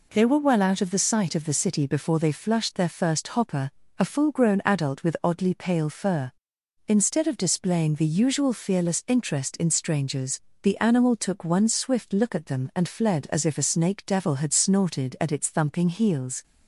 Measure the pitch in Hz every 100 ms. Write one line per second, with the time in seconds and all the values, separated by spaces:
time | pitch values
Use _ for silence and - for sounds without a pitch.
0 | _ 214 233 294 285 226 190 190 185 196
1 | - 220 175 165 156 143 196 165 139 147
2 | - 160 156 143 - 226 - - 175 -
3 | 170 156 - - 226 147 135 - - -
4 | 196 - 302 262 233 196 - 202 147 135
5 | 170 - 175 170 185 170 180 170 151 -
6 | 202 165 131 _ _ _ _ _ - 208
7 | - 311 320 240 180 - 190 175 156 151
8 | 160 165 254 269 277 226 - 185 175 165
9 | - 247 - 147 135 - 165 - - 151
10 | 135 135 131 - - _ 202 - 220 247
11 | 247 233 - 185 165 180 220 - - 254
12 | - 196 240 165 156 131 135 - 175 -
13 | 226 160 - 165 160 147 143 175 170 196
14 | - 190 175 139 151 - - 196 185 -
15 | 131 - 156 147 - - 151 - 175 175
16 | 220 147 127 - _ _